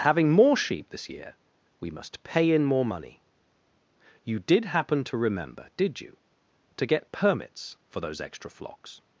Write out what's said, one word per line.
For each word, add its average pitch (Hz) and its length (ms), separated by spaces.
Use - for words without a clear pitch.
Having 151 300
more 240 260
sheep - 320
this - 200
year - 260
we 82 120
must - 320
pay 165 260
in 156 160
more 135 180
money. 85 380
You 110 140
did 185 260
happen 151 380
to 127 120
remember, 95 520
did 180 240
you, - 160
to 123 100
get - 240
permits - 640
for - 120
those 78 200
extra - 300
flocks?" - 520